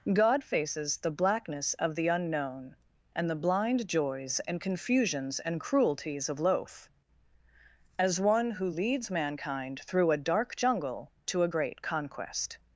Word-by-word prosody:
God 225 +7 +5
faces 150 - -1
the 165 - -2
blackness 170 -4 0
of 165 -1 -1
the 165 +1 0
Unknown 145 -7 -2 0.4
and 170 0 0
the 165 - -1
blind 205 +9 +1
joys 135 -6 0
and 175 - -4
confusions 180 - 0
and 165 0 -3
cruelties 150 - +1
of 145 0 -5
Loaf, 185 +3 0 1.1
as 185 -1 +3
one 220 +4 +3
who 190 -4 -2
leads 220 - -1
mankind 145 -4 -3
through 180 -3 +3
a 150 -1 0
dark 215 - +1
jungle 200 - 0 0.2
to 180 -2 +2
a 175 - +3
great 165 -3 -2
conquest. 155 -3 -4
170 Hz, 140 wpm, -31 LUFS, 145-195 Hz, 1.1 s, God